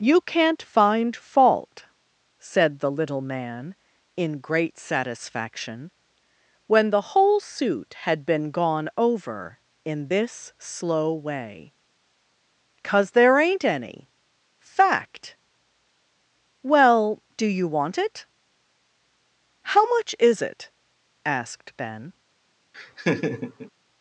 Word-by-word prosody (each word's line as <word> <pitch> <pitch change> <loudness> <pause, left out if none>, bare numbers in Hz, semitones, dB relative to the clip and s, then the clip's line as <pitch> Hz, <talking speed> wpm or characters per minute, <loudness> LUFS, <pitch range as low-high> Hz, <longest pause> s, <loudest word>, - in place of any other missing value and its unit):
"You 290 +11 +6
can't 325 -2 +1
find 225 +2 +3
fault," 265 -2 +2 0.5
said 145 -3 +1
the 140 - -1
little 140 -1 -4
man, 130 +4 -9 0.4
in 160 -5 -4
great 160 +4 -2
satisfaction, 120 +2 -7 0.7
when 220 0 +4
the 205 -1 -1
whole 400 +1 +5
suit - - -5
had 160 -4 -2
been 150 -1 -1
gone 155 -1 -2
over 170 - -3 0.3
in 150 -3 -7
this 235 - -3
slow 160 -2 -3
way, 135 - -10 1.1
"'cause 200 -2 +1
there 250 +3 +7
ain't 370 +5 +2
any. - - -4 0.5
Fact! 385 -1 0 1.3
Well, 240 -7 +5
do 220 - -2
you 185 -4 -1
want 155 +1 -3
it?" 425 +6 -4 1.4
"How 410 +2 +5
much 450 - -4
is 235 -6 +5
it?" - - -8 0.5
asked - - -5
Ben. 110 - -11
175 Hz, 95 wpm, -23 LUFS, 145-240 Hz, 1.4 s, there